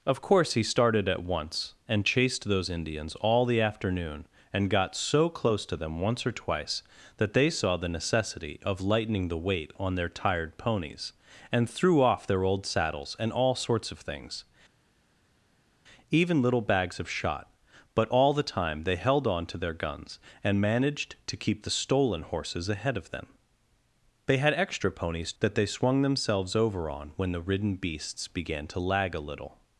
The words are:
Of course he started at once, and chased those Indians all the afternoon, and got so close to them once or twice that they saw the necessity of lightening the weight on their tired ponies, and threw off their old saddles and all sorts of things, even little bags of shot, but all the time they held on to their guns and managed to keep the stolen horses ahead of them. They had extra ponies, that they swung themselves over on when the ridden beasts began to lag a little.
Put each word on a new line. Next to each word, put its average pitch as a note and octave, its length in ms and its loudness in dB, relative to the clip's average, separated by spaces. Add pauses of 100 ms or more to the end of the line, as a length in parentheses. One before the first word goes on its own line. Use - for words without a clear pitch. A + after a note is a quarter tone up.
Of - 180 0
course F#3 320 4
he A2+ 100 2
started A2 440 4
at F#2 160 0
once, E2+ 520 -4 (120)
and G#2+ 160 2
chased B2+ 420 2
those F#2+ 260 2
Indians D#2 440 -6
all A#2 300 4
the A#2+ 160 4
afternoon, F2+ 640 -2 (240)
and G2+ 180 0
got F#2+ 260 2
so D#3 340 2
close A2+ 380 0
to E2+ 100 -4
them D#2+ 220 -4
once A2 260 -2
or B2 60 0
twice - 500 -4 (360)
that G#2 160 0
they C#3+ 180 4
saw F#2 260 0
the F2 100 -2
necessity E2 760 -2
of F#2 180 -2
lightening G#2 460 0
the E2+ 100 -2
weight E2+ 400 -2
on F#2+ 160 -2
their F2 160 -2
tired E2+ 480 -2
ponies, F2+ 560 -4 (380)
and A#2+ 180 2
threw F3+ 320 4
off A#2 240 4
their F#2 180 2
old F#2+ 220 0
saddles D2+ 540 -2
and A2+ 120 -2
all B2+ 220 2
sorts A#2+ 380 -2
of F#2 80 -12
things, - 440 -10 (1700)
even E3+ 320 4
little B2 200 4
bags F#2+ 400 0
of - 80 -6
shot, - 420 -4 (420)
but A2+ 140 4
all C3+ 240 4
the D3 120 0
time D#2 400 -4
they F#2 120 2
held C3 320 0
on E2+ 180 0
to - 120 -12
their E2+ 160 -4
guns D2+ 460 -8 (220)
and G2+ 200 2
managed B2 540 0 (100)
to - 100 -8
keep - 280 -2
the - 120 -4
stolen B2+ 460 2
horses F2 480 -6
ahead A2 260 -2
of F2 140 -8
them. - 160 -8 (1000)
They C3+ 120 4
had D3 160 2
extra E3+ 360 -2
ponies, E2+ 480 -4
that G#2+ 160 0
they G#2 120 4
swung C3 360 2
themselves A2 520 0
over G2 360 0
on D2 260 -10
when F#2 160 0
the F2 80 -2
ridden G2 360 0
beasts - 520 -8
began D#2 380 -6
to F2+ 140 -6
lag F#2 340 0
a E2 60 -4
little. D2 360 -10 (240)